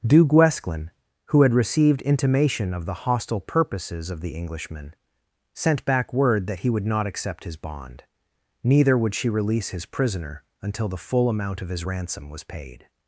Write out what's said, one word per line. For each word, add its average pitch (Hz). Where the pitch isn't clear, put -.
Du 151
Guesclin, 131
who 147
had 127
received 143
intimation 135
of 87
the 92
hostile 120
purposes 90
of 82
the 80
Englishman, 80
sent -
back 127
word 120
that 98
he 127
would 107
not 107
accept 95
his 82
bond, 69
neither 135
would 113
she -
release 107
his 87
prisoner 87
until 101
the 92
full 123
amount 101
of 87
his 87
ransom 87
was 76
paid. 67